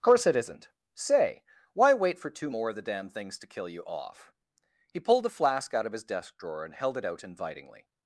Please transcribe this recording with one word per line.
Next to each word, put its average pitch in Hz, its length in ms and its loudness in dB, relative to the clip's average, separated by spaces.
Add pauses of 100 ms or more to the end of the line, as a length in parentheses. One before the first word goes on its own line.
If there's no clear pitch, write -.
"Course 240 240 6
it 160 100 4
isn't. 110 340 -4 (260)
Say, 233 480 0 (300)
why 262 200 6
wait 190 240 2
for - 120 -10
two - 200 -8
more 113 220 -2
of 107 60 -4
the 107 60 -8
damn 98 280 -6
things 98 300 -12
to - 80 -20
kill 92 220 -8
you 85 140 -10
off?" 73 500 -12 (600)
He - 80 -8
pulled 240 260 4
a - 20 -2
flask 135 460 0
out 113 140 0
of 107 60 -6
his 110 100 -10
desk - 340 -6
drawer 78 280 -8
and 80 100 -14
held 135 220 -2
it 113 80 -6
out 85 180 -6
invitingly. 80 640 -12 (180)